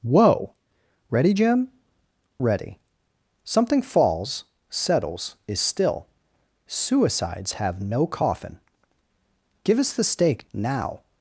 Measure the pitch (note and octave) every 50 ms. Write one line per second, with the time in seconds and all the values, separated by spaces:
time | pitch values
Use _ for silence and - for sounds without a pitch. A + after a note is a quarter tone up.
0 | - A#2 C3 F#3 A#3 F#3+ - - - - _ _ _ _ _ _ _ _ _ _
1 | _ _ A#2+ A#2 D#3 F#3 G3+ G3 A3 A#3 A#3+ B3 B3+ C4 _ _ _ _ _ _
2 | _ _ _ _ _ _ _ - B2+ A#2 G#2 F2+ - - G2 _ _ _ _ _
3 | _ _ _ _ _ _ _ _ _ - - A3 A#3+ A#3 D4 C#4 - - - F3
4 | C#3 F#2+ D#2+ E2 G2 C3+ - - - _ _ _ _ _ - - - - F3 D3
5 | F2 D2+ F2 F2+ - - - _ _ - G#2 - - - - - F#3+ D3 - -
6 | - _ _ _ _ _ _ _ _ _ _ _ _ _ - - - - - C#4
7 | A#3 - - - - E2+ E2+ F2+ F#2+ - - - G#2+ F#2+ F2 F#2+ G2+ G2 A2 C3
8 | D#3+ E3 - - - A#2+ F2 - - D#2+ D#2+ - _ _ _ _ _ _ _ _
9 | _ _ _ _ _ _ _ _ _ _ _ _ _ - G#3+ B3 C#4 - - -
10 | A3 - - - F3 E3 B2+ - - _ - - G2+ B2 C3+ B2+ D#2+ - - -
11 | _ _ _ _